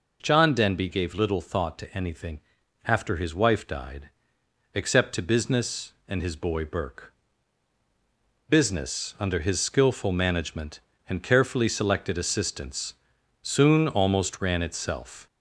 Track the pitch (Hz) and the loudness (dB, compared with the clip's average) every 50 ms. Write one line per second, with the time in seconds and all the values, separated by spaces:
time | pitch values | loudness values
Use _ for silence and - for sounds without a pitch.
0 | _ _ _ _ - - 151 156 165 160 135 113 110 98 95 - 95 90 - 98 | _ _ _ _ -2 2 4 4 4 4 4 4 2 2 2 0 -2 -2 -2 -2
1 | 90 85 - 92 107 95 101 90 - - - 101 87 80 - - - - - 98 | -2 -2 0 -2 0 0 0 -4 -4 -2 -2 -2 -2 -2 -6 -10 -16 -10 -6 -6
2 | 92 87 80 - - 85 78 76 _ _ _ _ _ _ _ _ _ - 117 110 | -6 -6 -6 -8 -10 -10 -10 -12 _ _ _ _ _ _ _ _ _ 0 0 2
3 | - - 95 80 92 82 80 90 110 117 110 - - - - 69 64 67 69 69 | 2 -4 -4 -4 -4 -6 0 2 4 4 2 2 -2 -8 -10 -10 -8 -10 -12 -14
4 | 71 - _ _ _ _ _ _ _ _ _ _ _ _ _ 101 - - - 131 | -16 -18 _ _ _ _ _ _ _ _ _ _ _ _ _ -6 -4 4 4 4
5 | 123 - - - 92 90 110 120 113 - 135 123 110 - - - - - _ _ | 4 4 -6 -8 -2 0 0 0 2 0 -2 -2 -2 -4 -8 -10 -12 -14 _ _
6 | _ - 101 90 85 90 80 76 - 87 80 80 80 78 - 87 71 67 - - | _ -6 -6 -4 -4 -4 -6 -4 -4 -4 -2 -2 -4 -4 -4 -6 -6 -6 -10 -18
7 | - - _ _ _ _ _ _ _ _ _ _ _ _ _ _ _ _ _ _ | -20 -20 _ _ _ _ _ _ _ _ _ _ _ _ _ _ _ _ _ _
8 | _ _ _ _ _ _ _ _ _ - 151 160 139 104 98 80 67 - - - | _ _ _ _ _ _ _ _ _ 4 4 4 4 4 -2 -4 -4 -4 -6 -8
9 | - - - - 104 98 90 85 78 101 92 85 - - - 139 135 131 117 - | -8 -10 -6 -4 -2 -2 -2 0 0 0 -2 -2 -4 0 2 4 4 4 2 0
10 | - 101 92 90 92 92 87 85 80 - - 82 78 76 - - _ _ _ _ | -2 -2 0 2 2 2 0 0 -4 -4 -8 -8 -10 -10 -12 -18 _ _ _ _
11 | _ - 95 90 - - 127 131 131 127 - 131 117 107 - - 107 98 98 90 | _ -8 -8 -8 2 4 6 6 6 2 0 0 0 0 0 0 0 0 0 0
12 | - - 90 87 85 - - 107 98 - - - 73 69 - - - - - _ | -2 -4 -4 -4 -4 -2 -2 -2 -2 -4 -6 -8 -12 -10 -8 -10 -10 -10 -12 _
13 | _ _ _ _ _ _ _ _ _ - - - 139 151 156 156 160 151 - 101 | _ _ _ _ _ _ _ _ _ -4 2 4 6 6 6 4 2 0 2 2
14 | 95 95 98 98 92 - - - 98 92 87 85 85 80 - - - - 80 64 | 2 4 4 2 2 -2 -4 -4 -2 0 0 0 -2 -4 -6 -6 -6 -6 -6 -6
15 | 60 - - - - _ _ _ | -8 -14 -18 -20 -20 _ _ _